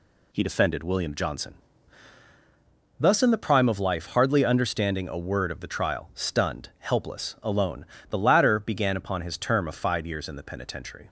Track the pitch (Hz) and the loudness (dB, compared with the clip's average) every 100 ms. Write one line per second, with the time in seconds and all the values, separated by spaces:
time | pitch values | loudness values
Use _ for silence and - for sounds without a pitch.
0 | _ _ _ - 90 - 95 - 90 92 | _ _ _ -4 -2 2 2 2 -2 -2
1 | 82 71 80 71 - - _ _ _ - | -2 -4 -4 -4 -10 -14 _ _ _ -20
2 | - - - _ _ _ _ _ _ _ | -20 -20 -20 _ _ _ _ _ _ _
3 | 151 214 247 220 - 139 123 101 95 85 | 2 4 4 2 4 4 6 2 0 -2
4 | - 123 131 143 120 123 123 - 101 95 | 0 2 4 4 4 2 2 0 0 0
5 | 92 87 87 98 90 78 76 - 85 65 | -4 -6 -2 0 0 -4 -8 -2 -2 -2
6 | - - - - 90 60 - _ - 120 | -10 -10 -2 0 0 -2 -14 _ -2 -2
7 | 110 98 - - 110 101 92 65 - - | -2 -10 -10 -8 -2 0 0 -4 -14 -20
8 | - 101 110 156 139 107 107 101 98 98 | -6 0 4 6 4 2 -2 -2 0 -2
9 | - 92 85 - - 110 82 76 98 87 | -2 -4 -4 -8 0 0 0 -4 -2 -2
10 | 82 78 76 71 - 64 64 71 62 - | -4 -8 -8 -12 -12 -12 -10 -10 -12 -16
11 | - | -20